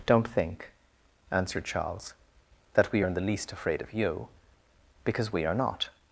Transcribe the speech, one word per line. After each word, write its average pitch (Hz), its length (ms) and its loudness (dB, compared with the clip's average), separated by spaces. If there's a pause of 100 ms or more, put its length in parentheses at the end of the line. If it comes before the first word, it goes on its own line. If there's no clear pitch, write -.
"Don't 113 220 6
think," 87 440 -4 (600)
answered 92 340 -2
Charles, 85 480 -6 (600)
"that - 180 6
we 101 120 4
are 95 40 4
in 90 80 0
the 87 60 -2
least 98 320 -2
afraid 85 300 -2
of - 100 -12
you, 104 360 -2 (760)
because 110 280 -2
we 82 120 0
are 82 100 0
not. 117 340 -2 (240)